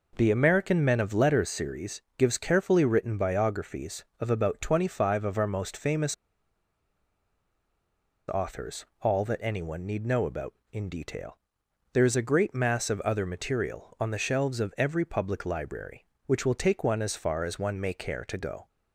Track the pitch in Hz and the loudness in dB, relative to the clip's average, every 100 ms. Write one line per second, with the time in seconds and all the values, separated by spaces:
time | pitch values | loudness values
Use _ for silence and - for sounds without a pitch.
0 | _ - 113 110 151 185 - 175 139 120 | _ 0 2 6 6 4 2 2 4 2
1 | 104 104 143 139 85 - 73 67 98 - | 2 2 4 4 0 -4 -6 -6 -8 -10
2 | _ - 127 - - 175 - 180 139 110 | _ 2 2 2 2 0 4 4 6 4
3 | 117 104 95 95 110 98 - 67 69 - | 2 0 0 2 2 0 -6 -8 -8 -12
4 | - _ 117 113 104 - - 160 180 - | -16 _ -2 2 0 0 0 2 0 0
5 | 98 104 104 101 104 98 95 - 143 156 | 0 2 0 0 0 0 -4 -4 -2 0
6 | 151 - _ _ _ _ _ _ _ _ | -2 -4 _ _ _ _ _ _ _ _
7 | _ _ _ _ _ _ _ _ _ _ | _ _ _ _ _ _ _ _ _ _
8 | _ _ - 98 90 - 60 - - _ | _ _ -6 -4 -4 -8 -10 -12 -18 _
9 | 117 98 104 113 110 104 82 82 92 107 | 0 2 0 -2 -2 -4 -6 -6 -4 -4
10 | 110 127 82 65 67 _ _ 110 98 82 | 0 0 0 -4 -8 _ _ -8 -6 -8
11 | - - 50 - _ _ _ _ _ 123 | -8 -10 -12 -16 _ _ _ _ _ 4
12 | 123 123 117 151 208 127 120 120 - 104 | 4 4 2 2 2 2 0 0 -2 0
13 | 107 104 92 90 - 127 82 55 - - | 0 0 -2 -4 -4 -2 -2 -6 -14 -6
14 | 110 107 - 131 139 120 104 - 143 165 | -4 -2 -2 0 0 0 -4 0 -2 0
15 | 170 - 95 95 90 82 71 53 50 - | -2 -2 -2 -4 -2 -4 -4 -8 -10 -16
16 | _ _ - 131 135 123 190 202 127 110 | _ _ -2 0 2 2 0 2 0 0
17 | 107 - 82 80 85 - 101 98 98 - | -2 -2 -2 0 -2 -2 -4 -2 -4 -4
18 | - 65 60 92 71 50 - _ _ | -6 -6 -6 -6 -6 -8 -14 _ _